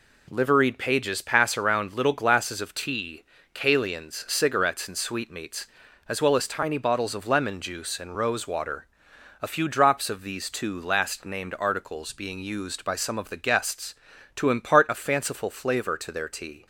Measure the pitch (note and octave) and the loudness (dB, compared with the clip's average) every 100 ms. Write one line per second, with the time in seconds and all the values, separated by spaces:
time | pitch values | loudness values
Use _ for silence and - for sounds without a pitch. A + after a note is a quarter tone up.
0 | _ _ - G#2+ B2+ C#3 C3 A#2 B2+ C3+ | _ _ -8 -2 4 6 4 2 0 0
1 | G#2 F#2+ - A#2+ A#2+ - G#2 G#2+ G2+ G#2+ | 0 -6 4 6 6 4 2 2 0 2
2 | C3+ C3+ A2+ A#2+ - G#2 G2+ - - A#2+ | 2 4 4 4 2 -6 -6 -6 -6 -6
3 | E2+ D#2 _ _ _ - C#3 C#3+ G#2 E2 | -8 -14 _ _ _ -2 4 4 2 -4
4 | D#2 - - - D3 A#2 F2+ - - F2 | -8 -12 -6 0 2 2 2 0 -8 -6
5 | - A#2 A2+ F2+ D#2+ - - _ - _ | -4 -4 -6 -12 -12 -12 -14 _ -20 _
6 | - A#2+ D3 C3+ - - D#3 D3 B2 A#2+ | -8 2 4 4 2 -2 -2 0 2 2
7 | A2+ G#2 G#2 C#3 A#2+ F#2+ E2+ F2 D#2+ - | 0 -4 2 2 2 -4 -8 -8 -8 -8
8 | F2+ F2+ A#2 A#2 G#2 E2+ D#2 C#2+ - _ | -8 -2 -2 -2 -4 -4 -4 -8 -12 _
9 | _ - - - - - D#3+ B2+ C#3 C3+ | _ -20 -20 -12 -8 -4 -2 6 6 6
10 | - G2 F#2+ F#2+ - - A2+ F#2 E2+ G2 | -2 -6 -6 -6 -6 -4 -4 -4 0 2
11 | F#2 - F#2+ G2 F#2 - G2+ F#2+ - D#2+ | 2 -4 -8 -8 -8 -2 -2 -2 -6 -10
12 | D#2 - G2 F#2 G2 G#2 F#2 - - F#2 | -10 -10 -10 -8 -6 -6 -6 -6 -4 -4
13 | - A2+ F#2+ E2+ - A#2+ - - - - | -4 -4 -6 -6 0 2 0 -8 -12 -14
14 | - - - - C3+ A#2+ - D3+ D3+ A#2+ | -20 -20 -18 0 2 2 6 6 6 -2
15 | - C#3 - B2 G2+ - B2+ B2+ G2 D#2+ | -2 -2 -2 -4 -6 -4 -2 0 0 -4
16 | - E2 D#2 - E2 D2 | -4 -6 -8 -8 -12 -12